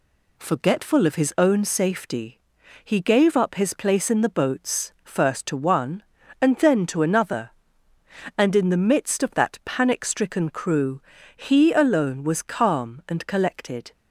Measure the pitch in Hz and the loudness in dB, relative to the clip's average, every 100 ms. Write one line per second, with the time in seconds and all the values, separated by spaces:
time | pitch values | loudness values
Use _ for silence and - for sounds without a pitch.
0 | _ _ _ _ - 160 175 175 - 302 | _ _ _ _ -6 0 0 0 0 2
1 | 160 156 147 - 180 202 202 - 190 180 | 2 0 -2 2 2 2 0 -2 -2 -4
2 | - 123 113 _ _ _ - - - 208 | -8 -8 -8 _ _ _ -20 -20 -4 -2
3 | 180 226 330 269 - - 196 - 202 196 | 2 4 4 2 -2 -2 -4 -2 0 0
4 | - 220 220 - 135 135 - - - _ | 0 0 0 0 -2 -2 -6 -8 -8 _
5 | - - 139 127 - 139 156 175 123 185 | -10 0 0 0 -8 -4 0 0 -2 -8
6 | _ _ _ - 262 254 320 247 175 170 | _ _ _ 0 0 4 4 4 0 0
7 | 156 214 208 117 113 _ _ _ _ _ | 2 2 0 -6 -8 _ _ _ _ _
8 | _ - - - 202 202 185 180 196 294 | _ -20 -8 0 2 4 2 2 2 0
9 | - - 269 - 127 - - - 254 - | 0 -4 -4 -2 -2 -4 -12 -2 0 0
10 | - - 202 196 160 - - 156 135 135 | -6 -6 -4 -2 -4 -4 -2 0 -2 -6
11 | _ - - _ - 277 320 - 277 175 | _ -20 -20 _ 0 4 4 4 2 2
12 | 143 131 147 160 - - 226 147 117 123 | 0 -4 -4 -4 -6 0 0 0 -4 -14
13 | - 170 - 196 185 - - 123 - _ | -8 -8 -4 -2 -2 -4 -12 -12 -12 _
14 | _ | _